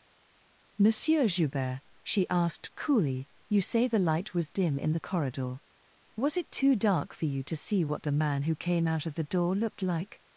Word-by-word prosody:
"Monsieur 225 +6 +5
Joubert," 135 -6 -1 0.2
she 190 -4 +1
asked 170 -1 0
coolly, 140 - 0 0.2
"you 205 -2 +3
say 230 +6 +3
the 225 -3 +1
light 175 +2 0
was 170 -3 0
dim 170 -8 0
in 155 +2 -1
the 165 - 0
corridor. 135 -7 -3 0.6
Was 285 +6 +1
it 355 -3 -3
too 275 0 +3
dark 195 -8 +1
for 160 - -3
you 135 -2 -3
to 160 - -4
see 180 +2 +1
what 150 0 -4
the 150 - -3
man 145 -1 0
who 160 +2 0
came 170 +1 0
out 160 -1 -1
of 165 - -4
the 160 - -3
door 175 +4 0
looked 210 -1 -3
like?" 180 +1 -3
170 Hz, 190 wpm, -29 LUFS, 150-205 Hz, 0.6 s, Monsieur